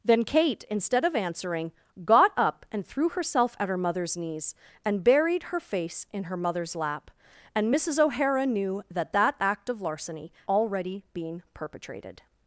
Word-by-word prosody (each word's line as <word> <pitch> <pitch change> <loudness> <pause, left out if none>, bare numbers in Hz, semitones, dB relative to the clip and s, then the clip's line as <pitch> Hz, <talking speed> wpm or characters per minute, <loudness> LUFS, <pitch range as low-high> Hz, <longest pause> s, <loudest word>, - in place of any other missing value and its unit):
Then 235 -1 +5
Kate, 310 +1 +2
instead 210 - +1
of 345 -3 +1
answering, 170 -4 -3 0.3
got 235 - +8
up - - +1
and 205 -4 -5
threw 310 +5 0
herself 300 -9 0
at 205 - -1
her 190 - -1
mother's 175 -1 -2
knees, 160 -3 -6 0.3
and 205 -3 -1
buried 320 - +5
her 350 - -4
face 175 - -5
in 200 -2 -6
her 185 0 -7
mother's 175 -1 -3
lap, 150 -2 -5 0.4
and 215 +1 +1
Missus 305 +3 +1
O'Hara 275 -3 +3
knew 200 -5 -1
that 175 -2 -4
that 210 +8 +4
act 200 +2 0
of 240 -5 -4
larceny 160 0 -7 0.2
already 195 -2 0
been 170 0 -8
perpetrated. 155 -1 -12
200 Hz, 165 wpm, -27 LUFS, 175-250 Hz, 0.4 s, got